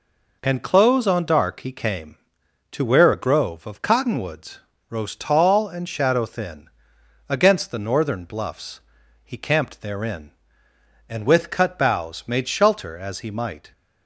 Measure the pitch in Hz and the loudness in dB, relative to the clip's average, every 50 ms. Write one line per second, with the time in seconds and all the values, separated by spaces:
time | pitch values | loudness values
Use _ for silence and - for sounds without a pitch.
0 | _ _ _ _ _ _ _ _ - 135 131 123 - - - 190 214 240 262 262 | _ _ _ _ _ _ _ _ -2 -2 -2 -2 -2 4 6 6 6 6 4 2
1 | 220 208 180 180 170 143 165 143 98 90 - - - 131 127 - - 110 98 87 | 0 0 0 0 0 2 2 2 2 0 -4 -6 -10 -10 -8 -4 -4 -4 -4 -4
2 | 80 76 76 _ _ _ _ _ _ _ _ _ _ _ - - 139 110 123 147 | -10 -14 -20 _ _ _ _ _ _ _ _ _ _ _ -6 -4 0 2 6 6
3 | 175 156 104 87 - 127 139 156 127 90 82 80 - 110 101 - - - 226 254 | 6 6 4 2 0 2 2 2 2 -2 -4 -10 -12 -14 -12 -10 0 0 0 2
4 | 269 254 196 127 95 87 80 78 - - - - _ _ _ _ _ _ 117 113 | 2 0 -2 -2 -4 -6 -8 -10 -16 -20 -20 -20 _ _ _ _ _ _ -6 -6
5 | 107 98 - _ - - 151 156 170 185 196 214 220 185 170 175 175 - - - | -6 -6 -10 _ -2 2 4 4 6 6 4 2 0 -2 -8 -8 -8 -8 -4 -2
6 | 143 131 127 123 113 107 - - 104 87 78 73 73 _ _ _ _ _ _ _ | 0 2 2 0 -2 -2 -6 -8 -8 -8 -10 -14 -20 _ _ _ _ _ _ _
7 | _ _ _ _ _ - 143 127 147 190 196 - - - - 113 104 110 123 147 | _ _ _ _ _ -6 0 4 4 4 4 4 -2 -8 -8 -6 -2 0 0 0
8 | 160 143 110 92 87 - 107 110 107 82 78 - - - - - _ _ _ _ | 2 0 -2 -6 -8 -8 -6 -6 -6 -6 -8 -10 -16 -16 -16 -18 _ _ _ _
9 | _ _ _ _ _ _ 127 - - - 147 160 131 - - _ - 107 101 98 | _ _ _ _ _ _ -14 -14 -2 0 0 0 0 -2 -10 _ -8 -8 -6 -4
10 | 107 113 98 82 76 76 _ _ _ _ _ _ _ _ _ _ _ _ _ _ | -4 -6 -6 -8 -12 -18 _ _ _ _ _ _ _ _ _ _ _ _ _ _
11 | _ _ 113 110 104 120 160 170 - - - - 185 180 180 - 143 123 107 90 | _ _ -10 -4 2 4 4 4 4 -2 0 0 0 0 0 0 0 2 2 0
12 | 82 80 82 - - - 120 131 131 - - - 202 214 208 - - 85 80 85 | -4 -8 -12 -14 -8 -4 -4 -4 -4 -4 0 2 4 2 2 0 -8 -12 -10 -8
13 | 95 98 98 - - 110 101 110 120 107 82 76 _ - _ _ _ _ _ _ | -8 -10 -8 -8 -10 -8 -6 -6 -6 -6 -8 -10 _ -20 _ _ _ _ _ _
14 | _ | _